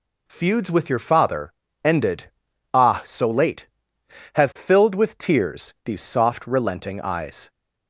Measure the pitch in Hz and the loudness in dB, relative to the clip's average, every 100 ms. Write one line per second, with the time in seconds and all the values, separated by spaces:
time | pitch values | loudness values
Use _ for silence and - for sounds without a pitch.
0 | _ _ _ - 175 226 185 165 139 120 | _ _ _ -4 -2 0 0 -2 0 -6
1 | - 160 127 76 73 _ _ _ 156 165 | 2 2 4 -2 -10 _ _ _ 0 2
2 | 104 85 - _ _ _ _ 131 123 101 | 0 -4 -12 _ _ _ _ 4 4 2
3 | - - 120 113 160 - - _ _ _ | -6 -4 -2 0 -2 -4 -18 _ _ _
4 | _ - - - 143 - - 190 214 190 | _ -20 -4 0 0 -2 2 4 4 0
5 | 214 - - 143 87 65 - _ - 101 | -4 -4 0 0 0 -6 -18 _ -10 -8
6 | - 123 113 123 - 131 110 90 98 98 | -4 0 0 0 -4 -2 -2 -6 -8 -8
7 | 98 87 76 - - _ _ _ | -6 -6 -8 -12 -18 _ _ _